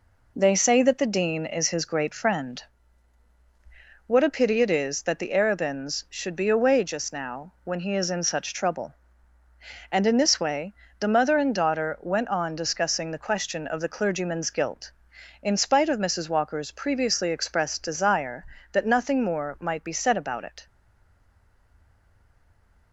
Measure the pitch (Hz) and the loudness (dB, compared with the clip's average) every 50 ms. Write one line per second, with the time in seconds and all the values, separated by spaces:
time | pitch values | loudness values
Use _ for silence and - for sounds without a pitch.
0 | _ _ _ _ _ _ _ - 190 196 196 185 - 247 240 254 254 269 262 - | _ _ _ _ _ _ _ 4 4 4 6 4 4 6 6 6 6 6 4 4
1 | 285 226 196 190 180 165 160 160 160 - - 170 160 - - 170 156 - 165 156 | 0 0 2 0 0 0 -2 -2 -4 -4 -4 -2 -2 0 0 -2 -2 -2 0 0
2 | 151 151 - - - 226 196 156 135 127 123 127 - _ _ _ _ _ _ _ | 0 -2 -4 0 0 0 0 0 -4 -6 -10 -12 -16 _ _ _ _ _ _ _
3 | _ _ _ _ _ _ _ _ _ _ _ _ _ - - - - - - - | _ _ _ _ _ _ _ _ _ _ _ _ _ -20 -20 -20 -20 -20 -20 -20
4 | _ - 226 254 277 311 - - 254 220 220 226 240 208 170 147 139 135 143 - | _ 4 4 6 6 4 4 2 2 4 4 2 4 4 4 0 0 -2 -4 -4
5 | - - 165 - 175 - - 190 208 220 208 170 170 143 139 135 135 147 - - | -4 -4 -4 -4 -4 0 2 2 2 2 2 0 -2 -2 -2 -4 -6 -6 -8 -8
6 | - _ - - - 185 170 160 190 214 214 226 240 262 269 262 190 - 160 151 | -8 _ -12 -8 -8 -8 -4 -2 0 2 2 4 4 4 4 4 2 0 -4 -6
7 | - - - 143 135 127 123 135 151 185 _ _ _ 175 180 175 175 196 202 196 | -8 -8 -8 -8 -8 -8 -8 -10 -12 -16 _ _ _ -6 -6 -4 -4 -2 -2 -2
8 | 185 175 180 175 175 - - 143 - - - - 202 175 160 135 107 76 - _ | -2 -2 -2 -2 -2 -2 -2 -2 -4 -6 -6 -2 -2 0 0 -2 -10 -10 -14 _
9 | _ _ _ _ _ _ _ _ _ _ _ _ - - - - - - - 190 | _ _ _ _ _ _ _ _ _ _ _ _ -20 -20 -20 -20 -10 -2 0 2
10 | 196 220 233 240 294 311 - - 170 151 147 143 156 196 - _ - _ _ _ | 4 4 4 4 4 4 2 0 0 -2 -2 -4 -6 -10 -12 _ -20 _ _ _
11 | 208 208 214 233 254 262 302 294 285 277 220 190 165 156 160 160 156 156 - - | 0 4 4 4 4 4 4 2 2 2 2 2 2 2 2 0 -2 -4 -4 -6
12 | - 180 185 214 240 - 196 180 170 165 160 156 165 151 - - 165 165 - - | -4 -2 -2 -2 0 -2 -2 -2 -2 -4 -4 -6 -4 -6 -2 -2 -2 -2 -2 -4
13 | 170 160 160 151 - - 214 190 - - - 160 156 - 160 160 165 165 - - | -4 -6 -8 -8 -4 -4 -4 -4 -4 -6 -8 -8 -6 -6 -6 -4 -4 -6 -4 -2
14 | 214 202 185 180 180 175 165 165 160 - - - 143 117 - _ - - _ _ | 0 0 0 -2 -4 -4 -4 -4 -4 -4 -2 -2 -2 -2 -4 _ -16 -20 _ _
15 | _ _ _ - - - - _ - 208 202 196 - - 269 277 311 311 277 214 | _ _ _ -20 -20 -20 -20 _ -2 -2 0 0 2 2 4 4 4 2 0 0
16 | 196 180 - 180 160 156 165 156 151 - 160 151 151 - - - - 285 277 247 | 0 -2 -2 -4 -4 0 0 0 0 0 -4 -8 -8 -8 -12 -6 -4 -2 -2 0
17 | 254 233 - - 190 170 165 156 - - - 170 156 147 - - - 170 156 156 | 0 0 0 -2 -2 -2 -2 -4 -6 -2 0 -2 0 0 -4 -8 -6 -8 -4 0
18 | 190 202 202 165 139 127 120 139 - - - - - _ - 202 - 220 240 247 | 2 2 2 2 0 -4 -8 -12 -14 -18 -20 -20 -20 _ -2 0 2 4 2 2
19 | 240 - 277 262 240 185 165 151 143 147 139 - 175 170 165 160 _ 165 156 - | 2 0 0 0 2 0 0 -2 -4 -4 -6 -6 -4 -4 -4 -4 _ -8 -8 0
20 | - 254 233 190 143 135 123 113 - - _ - - _ _ _ _ _ _ _ | 2 2 2 2 0 -4 -6 -6 -8 -12 _ -18 -20 _ _ _ _ _ _ _
21 | _ _ _ _ _ _ _ _ _ _ _ _ _ _ _ _ _ _ _ _ | _ _ _ _ _ _ _ _ _ _ _ _ _ _ _ _ _ _ _ _
22 | _ _ _ _ _ _ _ _ _ _ _ _ _ _ _ _ _ _ | _ _ _ _ _ _ _ _ _ _ _ _ _ _ _ _ _ _